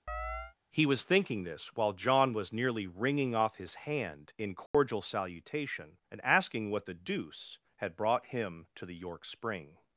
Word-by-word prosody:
He 155 -1 +6
was 135 -4 +4
thinking 175 - +4
this 85 - -9
while 105 -2 +3
John 130 +7 +5
was 105 -3 -4
nearly 115 -4 0
wringing 125 +6 +1
off 110 0 +3
his 90 -3 -7
hand 100 - -5
in 105 -3 -4
cordial 135 +1 +2
salutation, 90 - -5
and - - -14
asking 120 - +5
what 105 -2 -3
the 95 - -8
deuce 85 +2 -6 0.2
had - - -5
brought - - +2
him 90 -9 -5
to - - -11
the 90 -1 -11
York 85 -2 -11
Spring. 95 -11 -7
110 Hz, 165 wpm, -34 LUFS, 90-130 Hz, 0.2 s, He